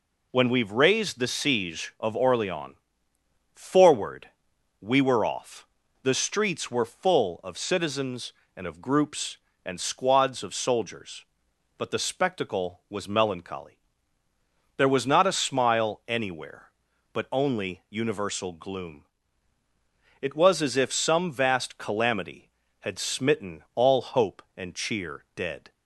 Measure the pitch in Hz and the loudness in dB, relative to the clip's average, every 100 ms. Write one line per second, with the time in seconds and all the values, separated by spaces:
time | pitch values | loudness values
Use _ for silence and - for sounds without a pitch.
0 | _ _ _ 123 123 127 101 107 160 220 | _ _ _ 2 4 2 0 4 4 4
1 | 196 117 123 - 147 120 87 80 - _ | -2 -4 -4 -2 -2 -2 -4 -8 -12 _
2 | 113 107 127 123 98 80 67 69 _ _ | -4 0 2 2 0 -6 -10 -18 _ _
3 | _ _ _ _ _ - - 185 185 123 | _ _ _ _ _ -20 2 8 8 8
4 | 82 67 - _ _ _ _ _ 98 135 | 0 -8 -20 _ _ _ _ _ 0 2
5 | 131 120 87 64 - - _ _ _ _ | 4 4 2 -2 -10 -20 _ _ _ _
6 | 131 127 - 202 214 156 - 120 113 - | -2 0 -2 -2 -2 -2 -4 -2 -4 -2
7 | 185 165 98 85 92 87 - 180 165 135 | 2 2 2 -6 -12 -10 -2 0 0 -4
8 | 135 123 - _ _ - 90 80 104 143 | -6 -8 -12 _ _ -12 -12 -10 0 2
9 | 147 - - - _ _ - 90 - - | 2 -4 -10 -12 _ _ -10 -8 -8 -2
10 | 127 135 135 120 98 - - 120 92 73 | 4 4 4 -2 -10 -4 0 0 -2 -10
11 | - - _ _ _ _ _ _ - 113 | -18 -20 _ _ _ _ _ _ -6 -4
12 | - - 185 - 131 101 90 90 _ 101 | -6 -2 -4 -2 -6 -4 -4 -10 _ -10
13 | 95 107 107 90 - 71 76 _ _ _ | -2 0 0 -2 -10 -14 -14 _ _ _
14 | _ _ _ _ _ _ _ - 135 135 | _ _ _ _ _ _ _ 0 4 4
15 | 123 156 190 - - 135 120 113 110 - | 4 4 4 0 -2 2 2 2 0 -4
16 | - 117 104 80 71 - - _ _ _ | -6 -4 -4 -8 -14 -16 -20 _ _ _
17 | _ 113 - 131 143 117 95 87 _ 104 | _ -6 -2 0 0 0 -4 -8 _ -6
18 | 113 101 101 - 95 82 98 95 87 73 | -4 -2 -4 -4 -8 -10 -10 -10 -10 -16
19 | _ _ _ _ _ _ _ _ _ _ | _ _ _ _ _ _ _ _ _ _
20 | _ _ 139 151 185 160 147 127 127 - | _ _ -8 4 4 4 0 0 0 0
21 | - 165 180 123 131 127 - - - 104 | 2 2 0 0 0 0 -2 -10 -6 0
22 | 117 107 82 69 _ _ _ _ 107 95 | 0 0 -6 -14 _ _ _ _ -10 -6
23 | - - 131 151 98 78 _ - 127 131 | -6 -2 0 0 -2 -14 _ 2 4 2
24 | - 135 98 - _ - 92 - - 110 | 0 0 0 -4 _ -12 -12 -8 -6 -6
25 | 85 69 _ - 87 67 - _ | -6 -12 _ -8 -8 -8 -16 _